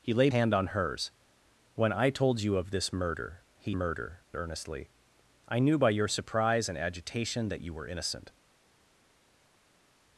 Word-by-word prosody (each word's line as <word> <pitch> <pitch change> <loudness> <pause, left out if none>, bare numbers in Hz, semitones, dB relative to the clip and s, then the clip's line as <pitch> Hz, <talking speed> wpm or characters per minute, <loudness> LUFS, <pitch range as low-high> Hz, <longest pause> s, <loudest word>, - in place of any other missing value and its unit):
He 115 - -1
laid 130 +3 +6
hand 120 -5 +4
on 95 -2 +2
hers. - - -1 0.6
"When 110 -1 +3
I 120 +6 +4
told 130 -4 +2
you 105 -2 +1
of 90 +2 -2
this 95 -3 0
murder," 90 -4 -4 0.2
he 105 - -5
murder 90 -4 -4
earnestly, 80 -2 -7 0.6
"I 115 +1 0
knew 150 +4 +6
by 135 - +6
your 105 0 +2
surprise 110 +2 +2
and - - -5
agitation 105 +6 -3
that 95 - -5
you 85 +3 -9
were 80 -2 -10
innocent. - - -5
105 Hz, 155 wpm, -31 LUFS, 90-115 Hz, 0.6 s, laid